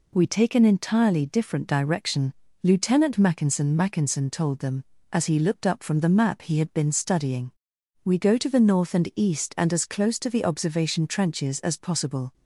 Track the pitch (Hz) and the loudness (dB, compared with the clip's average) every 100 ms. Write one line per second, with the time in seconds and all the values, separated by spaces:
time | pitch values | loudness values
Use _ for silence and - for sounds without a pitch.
0 | _ 185 170 - 233 247 220 196 - 226 | _ 0 0 2 2 6 6 4 2 2
1 | 226 165 143 226 220 147 143 143 139 165 | 2 2 0 -2 -2 -6 -2 -2 0 -2
2 | - 147 135 - - _ 180 190 - 277 | -2 -2 -4 -6 -20 _ 2 2 2 2
3 | 311 220 190 160 147 - 147 156 196 - | 2 2 2 2 -2 0 0 0 0 -2
4 | 139 143 135 - 156 139 135 131 - - | -2 -2 -4 -2 -4 -2 -6 -6 -10 -20
5 | _ 175 165 156 165 - 196 - - 156 | _ -4 0 0 0 0 -4 -4 -2 0
6 | 165 196 226 - - 151 160 160 147 - | 2 2 2 -2 -4 -2 -2 -2 -2 -2
7 | - 180 139 127 127 _ _ _ _ _ | -2 -2 -2 -6 -8 _ _ _ _ _
8 | 190 180 202 240 277 254 214 190 175 180 | -2 2 2 2 2 4 4 4 2 0
9 | 165 - 208 151 - - 170 170 - - | 0 0 0 -2 -6 -2 0 0 -4 -2
10 | 208 226 254 226 - 156 170 160 156 - | -2 -2 -4 -2 -2 -2 -4 -2 -2 -2
11 | 156 - 185 - 139 139 175 151 - 165 | -2 -2 -2 -2 -6 -4 -6 -6 -6 -4
12 | 143 135 127 _ | -4 -6 -8 _